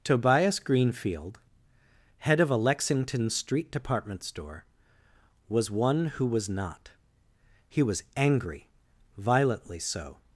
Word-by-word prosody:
Tobias 140 +10 +4
Greenfield, 110 - -1 0.8
head 155 +4 +3
of 175 -3 +5
a 130 - +2
Lexington 130 -1 +1
street 135 +8 -2
department 110 -10 -4
store, 75 +2 -11 0.8
was 110 +1 0
one 130 +10 +1
who 130 - -1
was 115 -4 -1
not. 95 -5 -7 0.8
He - - +2
was - - -1 0.2
angry, 130 - +1 0.5
violently 120 -4 +1
so. 80 - -6
120 Hz, 110 wpm, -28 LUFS, 100-135 Hz, 0.8 s, of